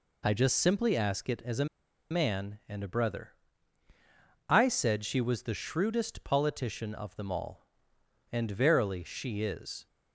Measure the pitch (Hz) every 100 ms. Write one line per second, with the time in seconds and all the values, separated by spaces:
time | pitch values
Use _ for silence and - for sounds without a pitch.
0 | _ _ 110 107 135 - 175 196 233 135
1 | 104 98 - 117 123 120 147 _ _ _
2 | _ 175 135 98 101 104 - 101 98 117
3 | 113 90 - _ _ _ _ _ _ -
4 | _ _ _ _ - 165 254 - 120 107
5 | 107 131 120 123 - 104 - 156 214 226
6 | - - - 143 147 - 120 - 107 107
7 | 101 - 101 87 82 82 _ _ _ _
8 | _ _ _ 120 113 101 139 151 101 92
9 | 85 - 131 104 107 87 - - _ _
10 | _